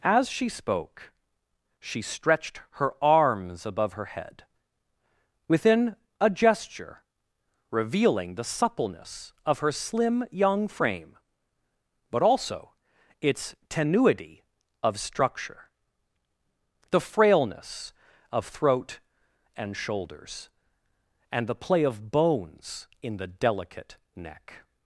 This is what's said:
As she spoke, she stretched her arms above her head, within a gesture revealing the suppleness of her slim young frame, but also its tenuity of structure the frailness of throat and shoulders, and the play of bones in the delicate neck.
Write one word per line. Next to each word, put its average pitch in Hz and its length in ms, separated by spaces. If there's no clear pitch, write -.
As 233 260
she 247 200
spoke, - 640
she - 220
stretched - 600
her 139 320
arms 120 640
above 104 280
her 104 120
head, - 400
within 220 480
a 220 100
gesture - 760
revealing 113 640
the 113 80
suppleness - 880
of 151 140
her 151 120
slim 233 600
young 196 360
frame, 92 500
but 120 140
also 196 500
its - 340
tenuity 151 760
of 107 180
structure - 680
the 180 100
frailness 175 960
of - 120
throat - 540
and 101 220
shoulders, 90 720
and 120 160
the 113 80
play 175 280
of 110 280
bones 147 760
in 110 140
the 95 120
delicate 92 680
neck. - 520